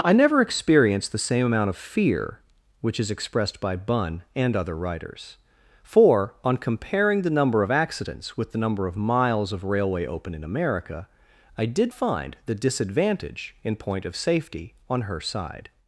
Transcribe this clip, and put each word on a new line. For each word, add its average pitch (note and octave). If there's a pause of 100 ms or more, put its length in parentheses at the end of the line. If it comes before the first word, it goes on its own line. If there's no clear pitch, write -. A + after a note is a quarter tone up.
I F3
never C#4+
experienced B2+
the A2
same B2
amount A2
of F#2
fear G#2+ (400)
which A2+
is G#2+
expressed -
by F#2
Bunn F#2+ (100)
and B2+
other F2
writers, E2+ (480)
for, C3+ (120)
on B2+
comparing G3+
the E3+
number C3+
of G2
accidents B2
with A2+
the A#2
number G#2+
of F2
miles A2
of G2
railway F#2+
open E2
in D#2
America, F#2+ (520)
I A2+
did G3
find A2+ (100)
the A#2
disadvantage A#2+
in A2
point F#2+
of F2+
safety D3 (120)
on B2
her G2
side. - (180)